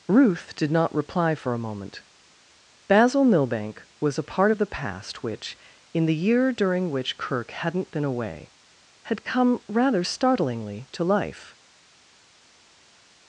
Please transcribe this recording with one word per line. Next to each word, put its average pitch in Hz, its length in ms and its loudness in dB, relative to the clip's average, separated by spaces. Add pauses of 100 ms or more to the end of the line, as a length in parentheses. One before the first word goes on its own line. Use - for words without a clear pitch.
Ruth 208 480 4
did 151 160 0
not 165 220 2
reply 160 420 0
for 127 180 -4
a 117 60 -4
moment. 104 440 -10 (840)
Basil 247 360 6
Milbank 123 640 2 (140)
was 147 180 0
a 156 60 -4
part 196 280 2
of 214 100 2
the 202 80 0
past 104 560 -10
which, - 340 -8 (360)
in 165 140 2
the 160 80 2
year 240 380 2
during 185 380 0
which 131 260 -4
Kirk - 340 -6
hadn't 170 400 -4
been 147 140 -4
away, 110 460 -6 (520)
had - 220 -8
come 247 440 0
rather 233 340 2
startlingly 123 920 -2
to 175 100 -6
life. 175 540 -2 (1700)